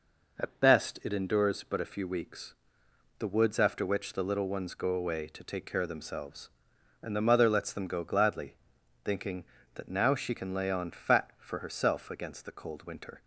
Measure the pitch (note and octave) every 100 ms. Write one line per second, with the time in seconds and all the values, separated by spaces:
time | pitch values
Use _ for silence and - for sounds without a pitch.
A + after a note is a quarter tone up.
0 | _ _ _ - - _ C3+ A#2+ - -
1 | G#2+ G2 F#2+ G#2+ G2+ G2 - F#2+ F2 -
2 | F#2 F2+ - - - _ _ _ _ _
3 | _ _ G#2 G#2 A2 A2 G#2 - F#2+ G2+
4 | - - F#2 G2+ F#2+ G2 F2+ - F#2 F2+
5 | F2 D#2+ D#2 - - G2 - G2 F2 D#2+
6 | - D#2 D2 - - _ _ _ _ _
7 | A2+ G#2+ A2 A#2+ A#2 G#2+ - - F#2 F2
8 | E2+ G2 G#2+ D#2+ D2 _ _ _ _ _
9 | - G2+ G#2 F#2 - - _ - - F#2+
10 | A#2 C#3 - A2+ F#2+ F#2+ F#2+ F#2 F2 -
11 | - B2 - _ - E2 E2 - A#2+ D#2
12 | - F2 E2 D2+ - - E2 D#2 - D#2+
13 | - -